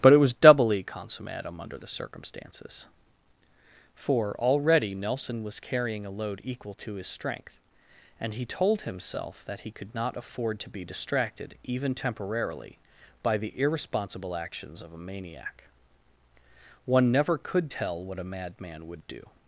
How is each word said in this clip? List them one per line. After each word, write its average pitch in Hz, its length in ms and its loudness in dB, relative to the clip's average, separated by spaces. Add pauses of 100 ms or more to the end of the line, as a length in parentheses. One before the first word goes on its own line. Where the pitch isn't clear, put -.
But 135 120 12
it 147 60 10
was 135 140 6
doubly 120 520 8
consummatum 92 760 -10
under - 180 -10
the - 100 -12
circumstances, - 1000 -10 (1080)
for 110 420 0
already 143 560 4
Nelson 110 480 -4
was 104 160 -6
carrying 117 460 -4
a 98 60 -8
load 104 340 -6
equal 117 360 -8
to 104 160 -8
his 95 120 -6
strength, - 540 -8 (580)
and 110 140 -4
he 123 100 -4
told 208 380 0
himself - 640 -6
that 101 160 -10
he 110 80 -8
could 107 240 -12
not 117 240 -2
afford 113 420 -4
to - 100 -10
be 95 140 -8
distracted, - 800 -4
even 127 300 -2
temporarily, 98 840 -4 (440)
by 110 160 2
the 104 200 -4
irresponsible 107 760 -2
actions 82 460 -8
of 82 100 -14
a 82 100 -12
maniac. 90 600 -12 (1200)
One 127 260 6
never 147 280 4
could 170 340 0
tell 90 340 -4
what 95 160 -6
a 92 60 -6
madman 87 640 -8
would 82 180 -12
do. - 220 -14 (200)